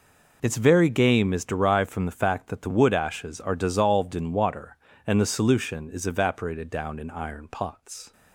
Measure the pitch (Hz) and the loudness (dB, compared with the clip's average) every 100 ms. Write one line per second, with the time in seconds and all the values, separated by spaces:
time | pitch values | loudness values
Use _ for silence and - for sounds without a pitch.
0 | _ _ _ _ 120 113 120 175 165 120 | _ _ _ _ -4 2 6 6 6 4
1 | 123 120 98 90 - 92 98 98 98 - | 4 6 4 0 -2 2 4 4 2 -2
2 | 90 - 98 90 - 92 - 98 131 92 | -4 0 0 0 -6 -10 -4 2 2 2
3 | 78 - 80 76 - 87 92 92 104 101 | -4 -8 -12 -10 -6 -2 0 2 2 2
4 | 90 92 82 92 104 - 73 - _ _ | 0 -6 -4 -2 -2 -4 -16 -20 _ _
5 | - 104 98 - 110 127 - 80 78 90 | -2 0 0 0 2 2 0 -10 -10 -6
6 | 90 90 95 - 87 80 80 80 78 76 | -4 0 -2 -2 -8 -8 -8 -8 -6 -8
7 | 76 82 80 73 76 - 90 - - - | -10 -10 -10 -10 -14 -10 -10 -10 -18 -18
8 | - _ _ | -18 _ _